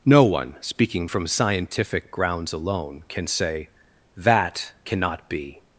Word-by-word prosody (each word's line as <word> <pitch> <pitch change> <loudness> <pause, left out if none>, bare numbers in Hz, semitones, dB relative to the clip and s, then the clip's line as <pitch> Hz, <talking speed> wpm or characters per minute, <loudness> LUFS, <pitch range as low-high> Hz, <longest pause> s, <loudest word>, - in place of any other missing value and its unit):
No 140 +1 +11
one, 120 - +1
speaking 85 -1 0
from 85 0 -3
scientific 90 +1 0
grounds 85 -2 -2
alone, 80 -4 -5
can - - -5
say, 80 -1 -1 0.5
"That - - +3
cannot 90 -4 -2
be." 70 -1 -8
85 Hz, 125 wpm, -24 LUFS, 80-95 Hz, 0.5 s, No